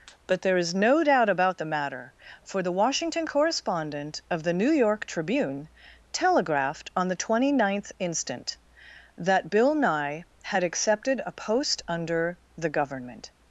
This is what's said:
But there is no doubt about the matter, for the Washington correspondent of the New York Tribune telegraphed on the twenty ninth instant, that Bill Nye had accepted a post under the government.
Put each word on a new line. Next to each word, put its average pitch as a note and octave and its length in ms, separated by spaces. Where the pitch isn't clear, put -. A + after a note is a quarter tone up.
But F#3 160
there F#3 160
is E3+ 160
no A#3 300
doubt C4 260
about F3+ 300
the D#3 120
matter, C3+ 440
for F#3+ 200
the F3+ 80
Washington C#4+ 560
correspondent D#3+ 1040
of E3+ 100
the E3+ 120
New G3+ 180
York A3 340
Tribune D#3+ 640
telegraphed E3 840
on F#3 120
the F#3 80
twenty B3+ 420
ninth G3+ 420
instant, - 580
that F#3 360
Bill B3 240
Nye D#3 480
had F#3+ 220
accepted G#3+ 600
a - 80
post - 560
under E3+ 520
the D#3+ 140
government. C3 600